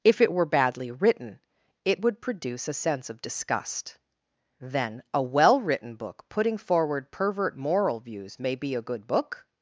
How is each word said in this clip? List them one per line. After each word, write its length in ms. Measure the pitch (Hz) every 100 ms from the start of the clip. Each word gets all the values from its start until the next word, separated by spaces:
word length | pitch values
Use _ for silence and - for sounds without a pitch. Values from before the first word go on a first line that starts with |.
If 160 | 214 226
it 140 | 226
were 120 | 180
badly 440 | 160 147 127 123 127
written 480 | 127 202 - 117 107 _ _ _ _
it 160 | 185 190
would 200 | 226 208
produce 460 | - 196 127 123 -
a 60 |
sense 360 | 147 165 139 131
of 120 | 113
disgust. 760 | 120 - - 117 - - - - _ _ _ _ _ _
Then 420 | 131 135 117 117 _
a 80 | 143
well 400 | 127 139 160 269
written 340 | 196 139 120 113
book 300 | 107 - _
putting 280 | 208 220 220
forward 540 | - 175 156 143 135
pervert 440 | - 196 196 190 -
moral 440 | 139 190 190 117
views 400 | 120 104 98 -
may 160 | 127 131
be 180 | 143
a 80 | 127
good 240 | 113 120 104
book? 420 | 165 294 - _ _